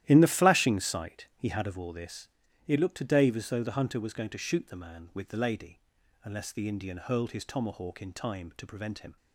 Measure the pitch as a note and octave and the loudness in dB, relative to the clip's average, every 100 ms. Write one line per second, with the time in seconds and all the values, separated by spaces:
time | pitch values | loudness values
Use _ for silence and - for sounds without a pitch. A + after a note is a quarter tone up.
0 | - C#3+ E3 - F#3 F3+ B2+ G2+ - F2+ | 10 10 10 8 6 8 4 2 -2 -6
1 | E2 - - _ A#2+ G#2+ G2+ F2+ F2 E2+ | -8 -14 -20 _ -4 -4 -4 -6 -10 -10
2 | E2+ - - _ _ _ - C#3+ F3+ - | -12 -14 -18 _ _ _ 0 2 2 -2
3 | C3+ D3 C3+ A2+ - A#2+ A#2 B2 C3 B2 | 2 6 6 2 -4 -4 -2 -2 -2 -2
4 | A2 - G#2+ G#2+ - F3 - F2+ E2+ E2 | -4 -6 -8 -8 -2 -2 -4 -14 -14 -16
5 | E2+ G2 F#2+ G#2+ A#2+ A2 D#2+ - _ _ | -10 -10 -8 -4 -2 -4 -10 -20 _ _
6 | _ _ G#2+ G#2 - - G#2 G2+ F#2+ F2 | _ _ -10 -10 -8 -6 -4 -4 -6 -10
7 | - A#2+ A#2+ A2 - C3+ A2 - F2+ - | -4 -2 -2 -8 -6 -4 -4 -6 -10 -8
8 | F#2+ - A#2+ F#2+ E2+ - - G2+ G#2+ G#2 | -12 -8 -6 -6 -10 -14 -16 -8 -8 -8
9 | D#2+ - _ | -14 -20 _